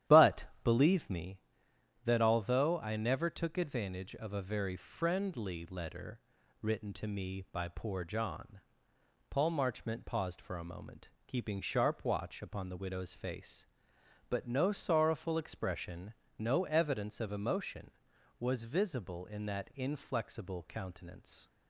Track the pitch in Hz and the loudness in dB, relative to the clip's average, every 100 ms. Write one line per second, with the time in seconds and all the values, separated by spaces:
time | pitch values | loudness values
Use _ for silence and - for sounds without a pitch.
0 | _ 156 120 - - - - 117 151 190 | _ 10 10 6 -12 -2 4 6 6 4
1 | - 87 87 98 _ _ _ _ _ _ | 0 -4 -4 -10 _ _ _ _ _ _
2 | 117 117 113 113 107 127 151 170 110 107 | 2 4 6 6 4 2 4 0 -2 0
3 | 110 131 170 - 170 - 156 123 98 92 | 0 2 0 -2 -2 -2 -2 -2 -2 -4
4 | 95 - 110 101 95 104 98 92 - - | -6 -8 -4 -4 0 0 0 -2 -10 -2
5 | 165 185 202 131 98 85 85 92 82 85 | 0 2 -2 -2 -4 -4 -6 -6 -6 -6
6 | 92 107 _ _ _ _ 107 110 104 - | -10 -12 _ _ _ _ -2 0 -2 -4
7 | 107 101 92 95 92 90 87 - 113 95 | -4 -2 -4 -6 -6 -4 -4 -4 -4 -4
8 | 85 107 107 78 - 101 _ _ _ _ | -2 -2 -2 -6 -12 -18 _ _ _ _
9 | _ _ _ 139 160 160 127 - - 113 | _ _ _ 0 2 2 0 -2 -4 -4
10 | - 113 92 - - 87 85 87 90 95 | -2 -2 -2 -4 -6 -6 -6 -8 -10 -14
11 | - _ _ 127 110 98 - 127 131 156 | -18 _ _ -4 -2 -4 0 2 2 0
12 | 131 87 87 - 98 104 92 90 95 92 | -2 -2 -2 -10 -8 -6 -6 -6 -4 -4
13 | 92 - 95 87 - - - _ _ _ | -6 -6 -8 -6 -10 -12 -16 _ _ _
14 | _ - _ 120 - 123 185 202 - 160 | _ -20 _ -4 0 2 2 0 2 4
15 | 156 156 - 160 156 - 104 85 - 87 | 4 2 0 -2 -2 -4 -2 -2 -4 -8
16 | 98 - _ - 110 143 185 156 151 113 | -10 -14 _ -4 0 2 4 2 2 -2
17 | 104 - 104 101 107 185 - - - _ | -4 -4 -4 -2 0 -2 -4 -10 -14 _
18 | _ _ _ _ 123 127 113 147 202 127 | _ _ _ _ -2 -2 -2 0 0 -2
19 | 92 87 - 104 104 101 - - 131 147 | -4 -8 -6 -4 -2 -2 -4 -6 -4 -4
20 | - 123 - - 92 90 - 110 92 - | -2 -4 -2 -8 -6 -6 -6 -6 -6 -8
21 | 87 90 - - - _ | -12 -12 -12 -12 -14 _